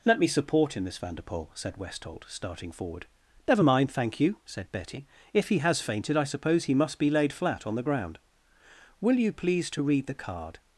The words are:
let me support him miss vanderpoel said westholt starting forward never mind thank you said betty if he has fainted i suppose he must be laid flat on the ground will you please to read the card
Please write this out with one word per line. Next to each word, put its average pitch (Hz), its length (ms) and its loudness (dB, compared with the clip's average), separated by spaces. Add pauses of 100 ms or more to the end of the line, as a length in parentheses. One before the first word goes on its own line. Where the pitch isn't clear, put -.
let 226 160 6
me 170 80 4
support 151 480 2
him 98 100 -2
miss 92 120 -8
vanderpoel 85 560 -8
said - 240 -10
westholt 85 500 -12
starting 87 440 -10
forward 82 340 -10 (420)
never 214 160 6
mind 135 300 6
thank 120 280 -2
you 180 260 2
said - 260 -10
betty 110 360 -8 (260)
if 202 160 2
he 208 100 4
has 156 220 2
fainted 110 340 -2
i 151 80 2
suppose 160 420 0
he 139 80 0
must 147 260 2
be 147 100 2
laid 147 240 2
flat - 340 -4
on 110 80 -2
the 123 80 -4
ground 117 360 -2 (840)
will 247 160 4
you 220 160 2
please 175 380 0
to 147 120 -4
read 139 240 2
the 131 60 -8
card 82 460 -10 (180)